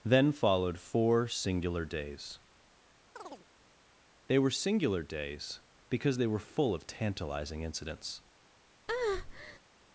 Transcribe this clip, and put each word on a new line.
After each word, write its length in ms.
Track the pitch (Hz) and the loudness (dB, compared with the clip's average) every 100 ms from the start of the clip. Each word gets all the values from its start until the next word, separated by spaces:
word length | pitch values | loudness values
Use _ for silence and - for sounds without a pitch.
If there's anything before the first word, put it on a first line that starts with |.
Then 280 | 107 131 143 | 6 6 6
followed 480 | 147 107 95 90 87 | 4 4 4 2 -2
four 480 | - 117 113 117 120 | -2 2 4 4 2
singular 580 | - 101 90 87 85 | -2 0 0 0 -2
days. 540 | 80 80 73 71 - - - _ _ _ _ _ _ - 349 247 - _ _ _ _ _ _ _ - | -4 -6 -6 -10 -14 -16 -20 _ _ _ _ _ _ -18 -16 -16 -18 _ _ _ _ _ _ _ 0
They 100 | 135 | 4
were 120 | 135 | 4
singular 520 | - 196 220 139 92 | 0 0 2 2 0
days 580 | 78 78 73 73 - - - _ _ | -2 -6 -6 -8 -10 -14 -18 _ _
because 280 | 123 147 123 | 0 0 2
they 100 | 117 | 0
were 240 | 107 - | 0 -2
full 220 | - 135 | 0 0
of 120 | 85 - | 0 -6
tantalizing 800 | - 110 95 78 71 76 78 | -4 -4 -2 -4 -4 -6 -6
incidents. 580 | 82 - 76 - - - - _ _ _ _ _ - 480 453 381 - - - - _ _ _ | -6 -6 -8 -10 -10 -14 -18 _ _ _ _ _ -8 -2 0 -2 -6 -12 -16 -20 _ _ _